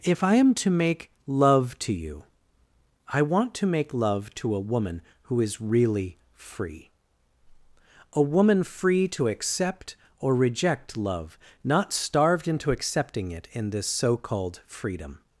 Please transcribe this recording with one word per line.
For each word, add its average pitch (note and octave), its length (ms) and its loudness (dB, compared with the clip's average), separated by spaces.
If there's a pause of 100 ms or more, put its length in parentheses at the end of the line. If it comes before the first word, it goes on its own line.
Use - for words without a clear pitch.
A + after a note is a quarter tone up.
If F3+ 200 0
I F#3+ 120 4
am C4 200 6
to - 160 0
make E3+ 400 0 (160)
love C3+ 520 4
to - 140 -4
you D#2 300 -8 (840)
I C#3+ 140 0
want F#3 340 0
to G3+ 120 -2
make D#3 260 -2
love G#2 420 -2
to A2 200 -2
a G2 40 -2
woman G2+ 440 -4 (200)
who B2 160 -2
is G#2+ 220 -4
really G#2+ 560 0 (180)
free; - 560 -12 (1200)
a D3+ 80 0
woman F#3 420 4
free F#3 460 0
to C3+ 180 -2
accept - 680 -4 (220)
or C3+ 180 0
reject B2+ 640 0
love, F2+ 400 -6 (260)
not D#3 300 0
starved D#3+ 540 2
into D#3 240 -2
accepting A#2 600 -4
it E2+ 200 -12
in A2 180 -4
this G2+ 160 -4
so A#2+ 320 0
called F#2+ 480 -6
freedom." D#2 540 -10 (220)